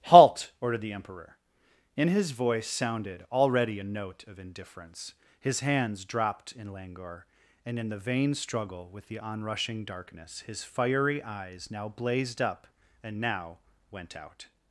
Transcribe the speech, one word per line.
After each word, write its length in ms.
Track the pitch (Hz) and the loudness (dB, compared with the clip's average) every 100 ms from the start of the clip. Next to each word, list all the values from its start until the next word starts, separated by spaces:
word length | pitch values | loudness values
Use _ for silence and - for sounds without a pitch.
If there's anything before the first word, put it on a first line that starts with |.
"Halt!" 460 | - 175 143 - - _ | 12 12 12 6 -14 _
ordered 220 | 123 117 | -2 -2
the 120 | 107 | -4
emperor. 440 | 101 95 92 - - _ _ _ _ _ | -8 -12 -16 -18 -20 _ _ _ _ _
In 120 | - 160 | 0 2
his 240 | 196 180 | 2 0
voice 360 | 120 123 113 - | 0 2 2 -2
sounded 560 | - 120 113 101 90 - | -4 -2 -2 -6 -12 -4
already 480 | 127 139 123 120 101 | 4 4 4 2 -2
a 60 | |
note 400 | 98 104 98 92 - | -6 -6 -8 -12 -18
of 100 | 95 | -14
indifference, 760 | 92 90 90 - 82 82 - - _ _ | -14 -14 -14 -16 -18 -16 -16 -18 _ _
his 180 | 135 127 | -4 -2
hands 460 | 135 139 117 98 | 0 2 0 -4
dropped 480 | 98 117 110 101 - | -6 -2 -2 -2 -14
in 180 | 123 104 | -14 -12
languor, 560 | 98 92 90 90 87 - _ _ _ 123 | -12 -14 -12 -12 -14 -18 _ _ _ -6
and 140 | 120 | -4
in 100 | 110 | -4
the 80 | 104 | -4
vain 380 | 98 127 143 143 | -2 0 2 0
struggle 540 | - 117 101 92 90 | -4 -4 -4 -10 -14
with 180 | 101 - | -16 -12
the 100 | 110 | -10
onrushing 680 | 110 110 107 104 - 110 | -8 -6 -6 -4 -4 -6
darkness 580 | 104 90 87 82 82 - | -8 -10 -12 -18 -16 -16
his 220 | - 104 | -12 -12
fiery 600 | - - 123 135 143 143 | -8 0 2 2 0 -2
eyes 480 | 117 104 92 90 - | -8 -10 -10 -12 -10
now 160 | 107 107 | -8 -8
blazed 520 | 104 120 127 127 117 | -4 0 0 -2 -2
up, 280 | 117 - - _ _ _ | -2 -2 -14 _ _ _
and 200 | 110 107 | -10 -4
now 360 | 117 101 82 85 _ _ _ | -2 -4 -8 -16 _ _ _
went 240 | 98 87 | -14 -12
out. 340 | 85 76 - - _ _ | -14 -16 -18 -20 _ _